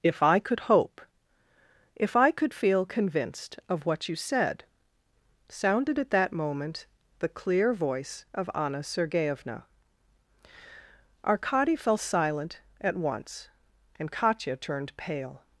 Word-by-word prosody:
"If 165 -2 +3
I 170 +6 +8
could 235 +3 -2
hope..." - - +4 0.9
"If 215 0 -1
I 265 +4 +8
could 310 -2 -1
feel 190 -3 +3
convinced 195 -8 -3
of 175 -5 -2
what 160 +1 -1
you 170 - -3
said," 255 - 0 0.8
sounded 255 +10 +1
at 275 -2 -2
that 190 -2 +3
moment 150 -1 -5 0.3
the 165 - -1
clear 190 +7 +2
voice 140 - -4
of 190 -1 -4
Anna 145 -2 -2
Sergeyevna. 155 -2 -2 1.6
Arkady 270 +9 +3
fell 220 -7 +2
silent 155 -5 -1 0.2
at 190 -3 -1
once 150 -6 -5 0.5
and 155 0 -6
Katya 225 - +1
turned 140 +1 -7
pale. 140 -7 -7
175 Hz, 125 wpm, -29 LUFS, 150-215 Hz, 1.6 s, I